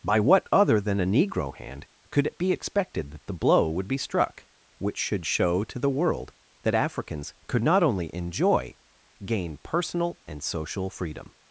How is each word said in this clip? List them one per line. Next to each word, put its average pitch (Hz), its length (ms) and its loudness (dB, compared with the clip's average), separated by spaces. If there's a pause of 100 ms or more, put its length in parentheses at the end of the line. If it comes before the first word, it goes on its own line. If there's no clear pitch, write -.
By 107 160 4
what 143 320 4
other 139 300 4
than 101 180 0
a 101 280 4
negro 78 280 -4
hand 60 320 -12 (240)
could 143 160 2
it - 120 -4
be 185 160 0
expected 87 580 -4
that 76 140 -14
the 92 80 -6
blow 113 360 4
would 92 180 -4
be 135 100 -4
struck - 480 -2 (320)
which 101 180 -2
should 92 300 -4
show 90 400 0
to - 140 -8
the 139 100 0
world 127 420 -2 (300)
that 107 120 0
Africans 110 600 -2 (140)
could 117 140 2
not 175 220 4
only 98 300 2
enjoy 87 640 -2 (500)
gain 90 360 -2
personal 175 640 -4
and - 160 -8
social 87 480 -4
freedom? 78 460 -8 (180)